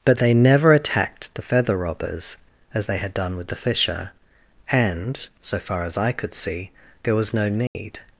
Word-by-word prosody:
But 130 Hz, -2 st, +5 dB
they 120 Hz, -1 st, +4 dB
never 135 Hz, +6 st, +8 dB
attacked 150 Hz, -1 st, 0 dB
the -, -, -7 dB
feather 120 Hz, -5 st, +1 dB
robbers, 85 Hz, -3 st, -5 dB, 0.4 s
as 105 Hz, -2 st, -1 dB
they 100 Hz, -1 st, -1 dB
had 100 Hz, -1 st, -6 dB
done 90 Hz, -1 st, -3 dB
with 90 Hz, 0 st, -10 dB
the -, -, -6 dB
fisher, -, -, 0 dB, 0.6 s
and, 115 Hz, 0 st, 0 dB
so -, -, -3 dB
far 90 Hz, -1 st, -5 dB
as 85 Hz, 0 st, -4 dB
I 110 Hz, +5 st, +1 dB
could -, -, -7 dB
see, 90 Hz, +2 st, -2 dB, 0.3 s
there 115 Hz, -, +1 dB
was 110 Hz, 0 st, 0 dB
no 105 Hz, -2 st, 0 dB
need. 115 Hz, +5 st, -5 dB
110 Hz, 185 wpm, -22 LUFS, 95-125 Hz, 0.6 s, never